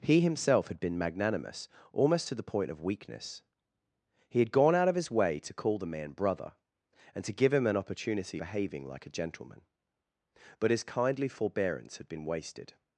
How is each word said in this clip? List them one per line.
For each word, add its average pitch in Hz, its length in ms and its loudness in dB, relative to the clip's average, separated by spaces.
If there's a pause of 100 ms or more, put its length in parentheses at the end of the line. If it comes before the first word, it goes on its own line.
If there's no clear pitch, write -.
He 160 200 6
himself 139 460 4
had 85 120 -10
been 87 180 -2
magnanimous 87 680 -4 (260)
almost 160 340 2
to 135 80 -4
the 107 140 -8
point 95 220 -2
of 76 100 -10
weakness. 82 640 -8 (840)
He 120 100 2
had 113 120 4
gone 147 220 6
out 180 140 4
of 180 80 2
his 175 160 -4
way 92 280 2
to - 140 -14
call 107 240 -2
the 95 80 -6
man 78 260 -6
"brother," 95 420 -2 (600)
and - 100 -8
to - 160 -8
give 131 140 6
him 131 140 4
an 101 100 4
opportunity 98 640 -4
behaving 85 480 -4
like 67 200 -12
a - 120 -10
gentleman; 82 480 -8 (920)
but 110 120 2
his 113 180 0
kindly 135 400 0
forbearance 92 720 -4
had 80 100 -18
been 78 160 -8
wasted. - 480 -8 (260)